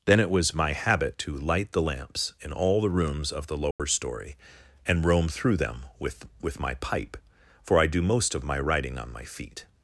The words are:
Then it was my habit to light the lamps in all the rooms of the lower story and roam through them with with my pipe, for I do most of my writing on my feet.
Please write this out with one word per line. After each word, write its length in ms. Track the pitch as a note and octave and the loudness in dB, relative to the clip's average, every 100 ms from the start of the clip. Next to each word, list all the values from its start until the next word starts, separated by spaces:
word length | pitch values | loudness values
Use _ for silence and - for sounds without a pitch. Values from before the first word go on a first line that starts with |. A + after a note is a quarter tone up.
Then 140 | - G#2+ | 6 6
it 120 | F#2 | 6
was 240 | F#2 D#2+ | 4 2
my 180 | D#2 D#2 | 2 0
habit 460 | D2 - F#2+ C#2 - | 0 0 2 0 -4
to 160 | - C#2+ | -8 -4
light 380 | D2 E2+ G2+ | 0 0 0
the 80 | F#2+ | 0
lamps 520 | D#2+ C2+ C2+ - - _ | 0 -4 -8 -6 -6 _
in 140 | D2+ | -10
all 260 | D2 F#2 G2+ | -2 2 2
the 100 | G#2+ | 2
rooms 440 | F2+ D#2+ D2 C#2+ | 2 0 -2 -4
of 140 | D2 D2 | -6 -6
the 100 | D2+ | -4
lower 280 | D2 - C#2+ | -4 -4 -4
story 520 | - B1+ A#1 G#1 - - - - _ - | -2 -4 -8 -12 -16 -20 -20 -20 _ 0
and 160 | E2+ | 2
roam 240 | E2 F2 E2 | 4 4 4
through 300 | - B2+ G2 | 0 2 2
them 280 | A1+ A#1+ B1+ - | 0 -4 -14 -8
with 280 | C#2 - - - | -8 -8 -18 -8
with 180 | - - | -8 -4
my 160 | C2 | -6
pipe, 420 | B1+ - E2 - - _ _ _ _ | -4 -4 -4 -4 -14 _ _ _ _
for 160 | - F2 | 2 4
I 80 | D#2+ | 6
do 160 | F2 | 2
most 320 | F2 A#2 - | 2 2 0
of 80 | D#2+ | -2
my 160 | D2 C#2 | -2 -2
writing 400 | C#2+ D#2 C2 B1+ | 0 0 -2 -8
on 140 | A#1 | -10
my 100 | A1+ | -12
feet. 440 | - - A1+ - - _ | -14 -14 -14 -14 -20 _